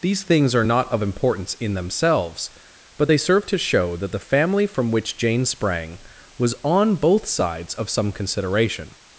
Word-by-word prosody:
These 190 +2 -1
things 155 -9 +3
are 120 -2 +4
not 115 +3 +1
of 110 - 0
importance 100 -1 -2
in 105 -4 -4
themselves, 90 - -1 0.5
but 150 +1 +1
they 155 -1 +5
serve 185 +7 +3
to 195 - 0
show 90 - 0
that 100 +1 -6
the 100 - -4
family 175 - +2
from 130 - -2
which 110 -1 -2
Jane 120 +2 +1
sprang 90 -9 -3 0.4
was 120 -1 0
on 195 +8 +3
both 180 +7 +3
sides 85 -2 -2
of 110 -2 -7
some 110 -2 -1
consideration. 100 +1 -2
115 Hz, 175 wpm, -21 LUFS, 100-160 Hz, 0.5 s, they